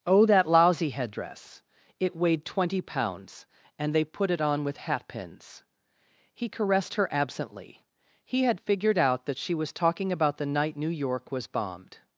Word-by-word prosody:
"Oh, 195 +4 +7
that 200 -5 +6
lousy 165 -1 +5
headdress! 125 -6 -8 0.4
It 185 -1 -1
weighed 165 -2 +1
twenty 190 0 -1
pounds, - - -5 0.3
and 150 0 -2
they 155 0 +3
put 185 +5 -2
it 175 - 0
on 150 -1 +1
with 145 0 -4
hatpins." - - -7 0.7
He 240 - -5
caressed 195 -3 0
her 200 -2 0
absently. 145 -2 -5 0.4
He 260 +1 0
had 235 -7 +1
figured 205 0 +1
out 125 -5 +2
that 140 -2 -4
she 175 - -2
was 155 -2 -3
talking 175 +3 0
about 150 -5 +1
the 145 - -4
night 145 +1 -1
New 155 +2 -3
York 135 -5 -4
was 130 -4 -4
bombed. 95 -2 -6
165 Hz, 170 wpm, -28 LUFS, 145-190 Hz, 0.7 s, Oh